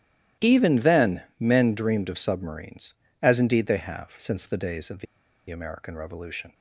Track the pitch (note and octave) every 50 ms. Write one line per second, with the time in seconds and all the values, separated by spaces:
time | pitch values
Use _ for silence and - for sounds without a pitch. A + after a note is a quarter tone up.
0 | _ _ _ _ _ _ _ _ - A#3 B3+ B3+ B3+ F3+ C#3+ A#2 A2+ D#3+ E3+ D#3
1 | A#2+ G2+ F2+ F2 - _ _ _ A2+ A2+ B2 B2+ B2 A#2 G#2+ G#2+ A2 A2 A2 G#2+
2 | F#2+ F#2 F2 - - - F#2+ F#2 F#2 D#2+ D#2 D#2 E2 - - - - - _ _
3 | _ _ _ _ - C3+ B2 A#2+ B2 A2+ B2 A#2 G#2+ G#2 G#2+ F#2+ - F#2+ D#2+ F2
4 | D#2+ _ - - - - A2 F2+ - - G#2 F#2 G2 F2+ E2+ E2 D#2 - G2+ F2+
5 | - _ _ _ _ _ _ _ _ - E2+ E2+ E2 D#2+ D#2+ - - - E2 D#2+
6 | D#2 E2 F2+ E2+ E2+ E2+ D#2+ - - - _ _